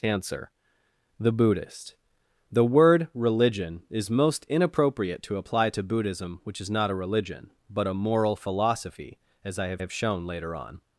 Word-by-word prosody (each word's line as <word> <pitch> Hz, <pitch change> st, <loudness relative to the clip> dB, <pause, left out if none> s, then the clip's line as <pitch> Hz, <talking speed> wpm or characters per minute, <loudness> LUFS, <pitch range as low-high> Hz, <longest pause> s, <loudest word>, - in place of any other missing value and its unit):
Answer. 105 Hz, -4 st, -3 dB, 0.7 s
The 115 Hz, +2 st, +3 dB
Buddhist. 110 Hz, -4 st, 0 dB, 0.6 s
The 120 Hz, 0 st, +5 dB
word 165 Hz, +6 st, +7 dB
"religion" 110 Hz, -8 st, +1 dB
is 110 Hz, -2 st, -4 dB
most 145 Hz, +6 st, +2 dB
inappropriate 140 Hz, -, +1 dB
to 105 Hz, -, -5 dB
apply 115 Hz, +3 st, +1 dB
to 105 Hz, -1 st, -4 dB
Buddhism 95 Hz, -5 st, -4 dB
which 105 Hz, -3 st, -10 dB
is 100 Hz, 0 st, -8 dB
not 105 Hz, -1 st, +1 dB
a 95 Hz, -, -2 dB
religion, 95 Hz, 0 st, -4 dB, 0.2 s
but 105 Hz, -, -2 dB
a 95 Hz, -, -2 dB
moral 105 Hz, +2 st, +1 dB
philosophy, 105 Hz, +5 st, -3 dB, 0.3 s
as 100 Hz, -1 st, -7 dB
I 95 Hz, -, -2 dB
have 95 Hz, 0 st, -6 dB
have 95 Hz, 0 st, -8 dB
shown 100 Hz, -7 st, -2 dB
later 85 Hz, -2 st, -7 dB
on. -, -, -13 dB
105 Hz, 160 wpm, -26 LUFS, 95-115 Hz, 0.7 s, word